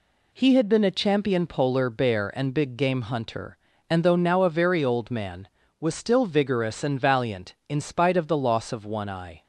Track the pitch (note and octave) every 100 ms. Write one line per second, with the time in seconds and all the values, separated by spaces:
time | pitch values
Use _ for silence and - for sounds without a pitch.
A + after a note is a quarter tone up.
0 | _ _ _ - C4 C4 G#3 A3 G3 -
1 | G#3 G3+ G#3 F3+ E3+ - C3 B2+ B2+ A2
2 | C3 A2 G2+ - C3+ C3 C3+ A#2+ C3+ C3
3 | G#2+ B2 A2+ - F#2+ - _ _ _ E3
4 | E3+ F3 F3 F#3 F#3 D#3 F3 F3+ C3 A#2+
5 | A2 A#2 G2 F2+ G2 _ _ _ D#3+ -
6 | - B3 A3+ D3 C3+ B2 A2 - D3 C3+
7 | C3+ C3 A#2+ F#2+ F2+ _ - D3 - -
8 | F3 F3+ D3+ D#3 B2+ A2+ - A#2+ G#2 G#2+
9 | G2+ F#2+ F2+ E2+